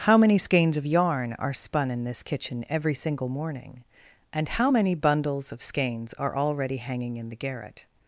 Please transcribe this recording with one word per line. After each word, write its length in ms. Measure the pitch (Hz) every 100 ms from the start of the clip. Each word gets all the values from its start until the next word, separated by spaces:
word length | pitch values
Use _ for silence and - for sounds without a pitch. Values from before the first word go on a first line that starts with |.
How 140 | - 220
many 220 | 220 208
skeins 380 | - 175 165 151
of 80 |
yarn 480 | 147 170 180 139 120
are 200 | - 135
spun 380 | 135 - 156 135
in 140 | 120
this 180 | 120 120
kitchen 420 | - 139 - 120 -
every 280 | 156 156
single 340 | 139 156 143 127
morning? 540 | 135 160 135 104 123 _ _ - _ _
And 160 | 156 156
how 220 | - 262
many 260 | 254 190
bundles 560 | 170 151 151 147 139 135
of 100 | 123
skeins 520 | - - 131 117 113
are 240 | - 139 -
already 400 | 147 147 135 131
hanging 400 | 117 123 120 117
in 140 | 113
the 60 | 117
garret 480 | 135 127 107 - - _